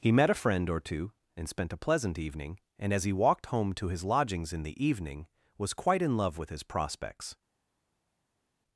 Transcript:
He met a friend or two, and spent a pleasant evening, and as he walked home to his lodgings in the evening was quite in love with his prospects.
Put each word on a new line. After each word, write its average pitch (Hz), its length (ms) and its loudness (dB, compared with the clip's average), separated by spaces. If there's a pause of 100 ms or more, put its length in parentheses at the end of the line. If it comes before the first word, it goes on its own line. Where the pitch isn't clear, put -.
He 113 100 6
met 139 200 8
a - 100 0
friend 90 260 2
or 82 120 0
two, 87 320 -6 (260)
and 85 100 -6
spent 87 240 -4
a 87 60 -8
pleasant 120 400 0
evening, 78 420 -8 (200)
and 101 120 0
as 101 120 2
he 101 100 0
walked 117 320 4
home 104 280 0
to 90 160 -4
his 87 140 -4
lodgings 98 480 0
in 82 120 -4
the 78 220 -4
evening 82 420 -4 (320)
was 101 160 -4
quite 185 260 2
in 139 160 2
love 92 220 0
with 78 100 -6
his 78 140 -8
prospects. - 720 -6 (1400)